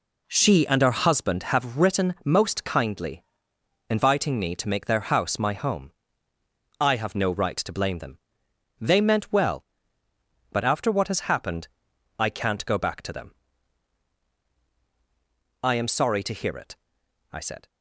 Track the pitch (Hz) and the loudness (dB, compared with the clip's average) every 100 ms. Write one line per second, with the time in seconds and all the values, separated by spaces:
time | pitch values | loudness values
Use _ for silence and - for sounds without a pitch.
0 | _ _ _ - - 190 147 135 131 117 | _ _ _ 0 6 6 4 4 4 4
1 | 175 151 - 90 - 131 120 127 185 - | 2 2 0 -2 0 -2 -2 2 2 4
2 | 185 175 143 180 220 - - 147 113 101 | -2 -2 2 4 4 -2 -2 0 0 -4
3 | 80 71 _ _ _ _ _ _ _ 110 | -6 -8 _ _ _ _ _ _ _ 2
4 | 135 143 151 127 87 87 107 101 - 110 | 2 2 0 -2 -2 -4 -4 -4 0 -2
5 | - 139 - - 104 98 143 85 67 _ | 0 0 0 -2 -2 -2 -4 -6 -10 _
6 | _ _ _ _ _ _ _ _ 143 123 | _ _ _ _ _ _ _ _ 0 2
7 | 110 101 95 90 92 - - 85 98 90 | -2 0 0 0 -2 -2 -8 -4 -2 -4
8 | 71 - _ _ _ _ _ _ 113 190 | -10 -16 _ _ _ _ _ _ 2 2
9 | 214 214 - 202 143 69 _ _ _ _ | 4 0 2 0 0 -2 _ _ _ _
10 | _ _ _ _ _ 101 120 147 233 196 | _ _ _ _ _ -2 0 0 0 0
11 | 190 190 - 147 - 85 - _ _ _ | 0 -2 -2 -2 -2 -6 -8 _ _ _
12 | _ - 110 - 117 104 - 104 87 - | _ -2 -2 0 -4 -4 -2 -2 -2 -6
13 | - - - _ _ _ _ _ _ _ | -12 -12 -14 _ _ _ _ _ _ _
14 | _ _ _ _ _ _ _ _ _ _ | _ _ _ _ _ _ _ _ _ _
15 | _ _ _ _ _ _ 127 120 117 - | _ _ _ _ _ _ -2 0 -2 0
16 | 131 104 - 104 104 64 - - _ _ | 0 0 -2 -6 -6 -6 -16 -20 _ _
17 | _ _ _ - - - _ _ | _ _ _ -12 -12 -14 _ _